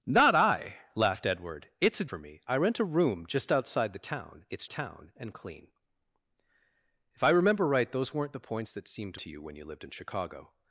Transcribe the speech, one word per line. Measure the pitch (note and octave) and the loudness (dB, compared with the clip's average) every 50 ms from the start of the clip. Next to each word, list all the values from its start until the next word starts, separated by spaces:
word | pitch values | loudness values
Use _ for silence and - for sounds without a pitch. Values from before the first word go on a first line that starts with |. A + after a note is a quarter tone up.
| _ | _
"Not | - C3+ A3+ D4 C4+ - | 2 4 6 6 8 8
I," | D#3 F#3+ A3 A#2+ E2 - E2+ - - - _ _ | 6 6 4 2 0 -4 -12 -14 -16 -20 _ _
laughed | A2 A2 G2 F#2+ - - | 2 4 4 4 2 0
Edward. | G2 F#2 F2 F2 E2+ D#2 D2 - _ _ _ | 0 0 0 -4 -10 -10 -10 -12 _ _ _
"It's | F3 A3 - - | 2 2 2 2
a | G3 | -2
for | C#3 - | -4 -6
me. | E2 D2+ D2 D2+ - _ | -10 -10 -14 -18 -16 _
I | - B2+ | 0 2
rent | C3+ D#3+ A3 A#3 - | 2 2 2 2 0
a | A3 | -2
room | F3 D3+ E3 F3+ C3+ G2 E2 E2 | 2 4 4 4 4 2 0 -6
just | - - C#3 - - | -4 -2 -2 0 2
outside | D#3+ C3+ B2 - - C#3 A2+ G#2 | 2 0 2 0 0 0 0 0
the | F#2 G2 | -2 -8
town. | - - D3+ C3 E2 E2 - D#2+ _ _ | -8 -6 -8 -8 -8 -12 -18 -20 _ _
It's | F#2+ - - | -10 -10 -8
town | - - - C#3+ F#2+ D#2+ D#2 D2+ E2 _ | -8 -6 -8 -8 -8 -10 -16 -20 -20 _
and | - B2 A2 - | -12 -12 -12 -12
clean." | - - F#2+ D#2+ - - _ _ _ _ _ _ _ _ _ _ _ _ _ _ _ _ _ _ _ _ _ _ _ _ _ _ _ _ _ _ | -12 -12 -12 -12 -12 -18 _ _ _ _ _ _ _ _ _ _ _ _ _ _ _ _ _ _ _ _ _ _ _ _ _ _ _ _ _ _
"If | - - | 2 4
I | C#3 | 4
remember | E3+ F3 F3 G3+ G#3+ G3 F#3+ | 6 6 6 4 4 2 2
right | D3 C#3 B2+ A#2+ - | 2 2 2 2 0
those | - C3 C3 - - | -2 -4 -4 -2 -2
weren't | D3+ D3 C#3 - | -4 -4 -4 -6
the | - | -12
points | - - A2+ A2 A2+ - - | -8 -6 -6 -4 -4 -6 -8
that | G#2 - | -10 -10
seemed | - - - G#2+ G2 F2+ - | -10 -8 -8 -8 -10 -10 -12
to | - - | -14 -12
you | D2 D2+ | -12 -12
when | D2+ D#2 D2 | -12 -12 -12
you | D2 D2 | -12 -12
lived | D2+ D2+ - | -14 -12 -12
in | - C#2 | -14 -14
Chicago." | - - - - - G2 F2+ D#2+ - C#2 - _ _ _ _ _ | -14 -14 -12 -6 -4 -4 -4 -6 -8 -16 -18 _ _ _ _ _